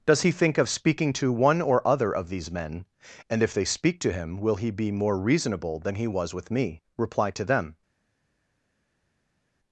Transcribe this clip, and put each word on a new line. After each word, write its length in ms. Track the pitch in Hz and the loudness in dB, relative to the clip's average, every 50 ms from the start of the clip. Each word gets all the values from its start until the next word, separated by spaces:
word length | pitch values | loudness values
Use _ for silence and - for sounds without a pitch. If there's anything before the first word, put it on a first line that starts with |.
| _ | _
Does 180 | - 151 135 - | 4 4 6 4
he 80 | 175 | 2
think 260 | 151 - 175 160 143 | 2 4 2 2 4
of 100 | 160 135 | 2 0
speaking 460 | - - - _ 160 147 - 160 147 127 | 0 -2 0 _ 0 2 2 0 -2 0
to 180 | - 143 127 | 0 0 0
one 300 | 120 113 123 143 156 170 | 2 4 4 4 4 4
or 240 | 165 135 127 123 - | 2 2 2 2 4
other 240 | - 139 139 117 101 - | 2 2 2 2 0 0
of 140 | 95 92 85 | -2 -4 -4
these 200 | 95 92 78 85 | -6 -8 -6 -6
men, 360 | 85 87 80 78 78 87 92 _ _ _ - - - - - _ | -6 -6 -6 -6 -8 -10 -12 _ _ _ -20 -20 -20 -20 -6 _
and 140 | 113 110 113 | 0 2 2
if 100 | 104 - | 2 2
they 120 | 107 95 | 0 0
speak 340 | - - - - 170 180 180 | 0 -2 0 0 0 0 2
to 100 | - 117 | -2 -2
him 280 | 87 90 85 80 90 98 | -2 -2 -6 -6 -6 -2
will 160 | 101 110 107 | 0 0 0
he 160 | 95 113 117 | 0 -2 -4
be 220 | 101 95 110 104 | -4 -2 -4 -4
more 260 | 101 101 104 104 101 92 | -2 0 0 0 0 0
reasonable 600 | 95 113 147 175 - 131 101 85 87 82 80 78 | 2 2 2 2 2 -2 -4 -4 -4 -6 -6 -4
than 180 | 82 98 101 | -4 -6 -4
he 120 | 101 117 113 | -2 -4 -2
was 240 | 98 95 87 82 | -2 -2 -4 -4
with 180 | - 90 - - | -6 -10 -6 -4
me, 320 | 110 127 131 90 78 - _ _ _ | -4 -2 -2 -4 -6 -12 _ _ _
reply 340 | - 117 - - - 107 101 | -6 -6 -4 -2 -2 -2 -2
to 120 | - - 104 | -2 -6 -2
them? 320 | 87 135 123 87 76 78 _ _ _ _ _ _ _ _ _ _ _ _ _ _ _ _ _ _ _ _ _ _ _ _ _ _ _ _ _ _ _ _ _ _ _ _ _ _ _ | 0 0 0 -2 -6 -12 _ _ _ _ _ _ _ _ _ _ _ _ _ _ _ _ _ _ _ _ _ _ _ _ _ _ _ _ _ _ _ _ _ _ _ _ _ _ _